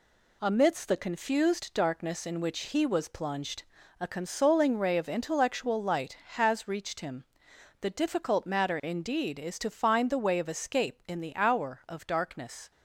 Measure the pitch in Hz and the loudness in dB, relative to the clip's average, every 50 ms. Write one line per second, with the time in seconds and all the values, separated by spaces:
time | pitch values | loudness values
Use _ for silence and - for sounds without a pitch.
0 | _ _ _ _ _ _ _ _ 208 196 202 220 277 339 - - - - 190 - | _ _ _ _ _ _ _ _ 0 0 4 6 6 6 4 0 0 0 0 2
1 | - 190 175 - - - 269 285 311 339 349 - - - _ 220 180 165 165 _ | 2 -6 -6 -4 -2 0 2 4 4 4 2 2 -4 -4 _ 2 2 2 2 _
2 | - 165 170 - - 170 170 170 170 165 165 - - - - 294 302 269 202 160 | -4 -6 -4 -4 -6 -6 -4 -2 -2 -2 -2 -4 -10 -2 0 0 2 2 2 0
3 | 151 - - - 160 147 143 143 147 - - - - _ _ - - - _ _ | 0 -2 -8 -6 -4 -4 -4 -4 -6 -8 -10 -12 -14 _ _ -20 -20 -20 _ _
4 | 180 - - 185 180 - - - 277 285 330 320 302 277 240 208 196 180 180 170 | -8 -6 -6 -8 -6 -6 -2 4 4 6 6 6 4 4 2 2 2 2 2 2
5 | 160 - 160 226 - - 320 294 262 247 - - - 247 226 220 202 196 175 143 | 0 0 -4 -4 -2 -2 2 2 2 2 2 -4 -2 -2 -2 0 2 0 0 0
6 | 131 - - - - - - - 233 220 226 220 - - 196 208 196 - - - | 0 -6 -10 -20 -20 -12 -2 2 2 2 2 0 -2 -6 -6 -6 -6 -8 -10 -8
7 | - 143 131 131 135 _ _ _ _ - - - - - _ _ - 196 190 - | -8 -8 -8 -10 -14 _ _ _ _ -20 -20 -20 -20 -20 _ _ -6 -6 0 0
8 | 320 330 - 339 - - 220 175 - 180 190 196 190 180 170 156 - 165 175 175 | -2 0 0 -4 0 2 2 2 2 0 0 0 2 2 0 -2 -2 -4 -4 -4
9 | 165 220 269 330 285 170 139 135 143 170 180 - - 214 - - - 220 220 233 | -4 -2 -2 -2 -2 -4 -4 -6 -8 -8 -8 -6 -6 -6 -4 0 2 4 4 4
10 | 247 247 277 269 214 196 180 175 165 160 160 - - - - 269 220 131 - _ | 2 2 0 0 2 2 2 2 0 -2 -6 -8 -8 -2 0 0 0 0 -4 _
11 | _ - 175 170 165 160 - - 202 226 254 226 151 131 127 - _ - 165 151 | _ -8 -8 -6 -6 -8 -2 0 2 2 2 2 -2 -6 -8 -12 _ -14 -14 -12
12 | - - 170 160 180 - - - 127 117 - - - - _ _ | -6 -2 0 0 0 -2 -6 -12 -12 -12 -12 -16 -16 -18 _ _